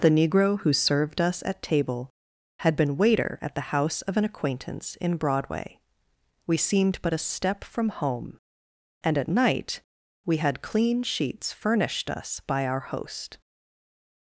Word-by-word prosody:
The 165 - +8
negro 195 +6 +5
who 150 -5 +3
served 145 +4 +3
us 175 +1 0
at 190 - -4
table 130 -4 -1 0.5
had 165 -2 +4
been 145 -2 +2
waiter 220 +2 +4
at 145 - -7
the 140 - -5
house 145 +2 +1
of 195 +1 -4
an 210 - +4
acquaintance 140 - -5
in 175 -1 0
Broadway; 140 -4 -2 0.7
we 165 -1 +3
seemed 195 +1 +3
but 170 -2 0
a 160 - 0
step 190 +4 -2
from 230 -2 -2
home, 140 - -4 0.6
and 160 -2 +2
at 140 -1 0
night 240 +10 +2 0.4
we 165 -2 +2
had 145 -4 -1
clean 235 +3 +1
sheets 230 -2 -2
furnished 215 0 0
us - - -5
by 135 0 0
our 130 0 -1
host. - - -8
160 Hz, 155 wpm, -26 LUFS, 145-195 Hz, 0.7 s, The